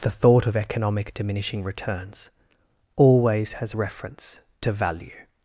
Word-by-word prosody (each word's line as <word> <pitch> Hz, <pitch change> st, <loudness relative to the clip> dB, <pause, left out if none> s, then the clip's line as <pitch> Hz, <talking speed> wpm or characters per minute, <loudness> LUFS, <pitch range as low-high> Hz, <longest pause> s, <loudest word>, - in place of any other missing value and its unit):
The -, -, 0 dB
thought 120 Hz, +4 st, +5 dB
of 110 Hz, -, -1 dB
economic 105 Hz, -1 st, -3 dB
diminishing 100 Hz, 0 st, -4 dB
returns 95 Hz, 0 st, -8 dB, 0.6 s
always 120 Hz, -6 st, +5 dB
has 115 Hz, -1 st, -7 dB
reference 110 Hz, -3 st, -6 dB, 0.2 s
to 115 Hz, -, 0 dB
value. 85 Hz, -5 st, -5 dB
105 Hz, 120 wpm, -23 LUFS, 100-115 Hz, 0.6 s, thought